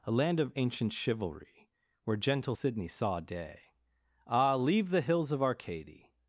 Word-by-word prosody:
A -, -, -5 dB
land 155 Hz, +8 st, +3 dB
of 145 Hz, -5 st, +1 dB
ancient 125 Hz, -4 st, -1 dB
chivalry 105 Hz, -, -4 dB, 0.4 s
Where 110 Hz, -1 st, 0 dB
gentle 130 Hz, +3 st, 0 dB
Sidney 115 Hz, -6 st, -2 dB
saw 90 Hz, +1 st, -2 dB
day, 85 Hz, 0 st, -10 dB, 0.7 s
Ah, 135 Hz, 0 st, +4 dB
leave 180 Hz, +10 st, +3 dB
the 180 Hz, -1 st, +3 dB
hills 165 Hz, -1 st, +1 dB
of 145 Hz, -2 st, 0 dB
Arcady! 90 Hz, -, -4 dB
125 Hz, 155 wpm, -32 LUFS, 105-145 Hz, 0.7 s, Ah